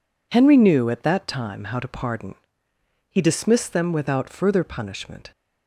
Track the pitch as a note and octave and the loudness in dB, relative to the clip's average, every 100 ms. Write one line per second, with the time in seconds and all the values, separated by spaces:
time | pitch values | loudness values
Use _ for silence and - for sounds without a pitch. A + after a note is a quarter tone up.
0 | _ _ _ A#3 C#4 C#4 G#3 C#3+ A#2 A#2+ | _ _ _ 4 6 8 6 4 0 -2
1 | D3+ F#3+ - B2+ A2 G#2 G#2 B2+ B2+ - | -2 -4 -6 -10 -10 -10 -10 -8 -10 -8
2 | B2 A2+ F#2+ - _ _ _ _ _ _ | -8 -8 -10 -18 _ _ _ _ _ _
3 | _ G3 D#3+ - - A#3+ - F3 F3 D#3+ | _ 0 0 -2 0 0 0 -4 -2 -4
4 | C#3+ C3+ - - F#3 G3 E3 - G#2 - | -2 -4 -6 -4 0 0 -4 -8 -10 -12
5 | - - - _ _ _ | -16 -18 -20 _ _ _